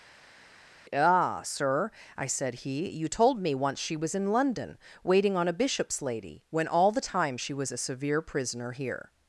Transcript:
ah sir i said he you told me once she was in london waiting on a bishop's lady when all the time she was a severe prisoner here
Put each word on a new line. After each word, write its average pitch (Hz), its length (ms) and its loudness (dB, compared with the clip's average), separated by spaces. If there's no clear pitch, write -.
ah 147 500 4
sir 147 480 0
i 135 120 -4
said 127 280 -2
he 139 340 -4
you 160 200 -6
told 233 320 4
me 165 160 0
once 135 240 -2
she - 180 -4
was 156 160 -2
in 196 180 0
london 214 460 0
waiting 196 320 4
on 175 120 2
a 175 60 0
bishop's 214 460 -2
lady 104 520 -6
when 160 160 0
all 180 240 4
the 247 100 0
time 156 360 -2
she 143 180 -6
was 135 160 -4
a 127 60 -8
severe 143 440 -2
prisoner 123 520 -4
here 123 380 -6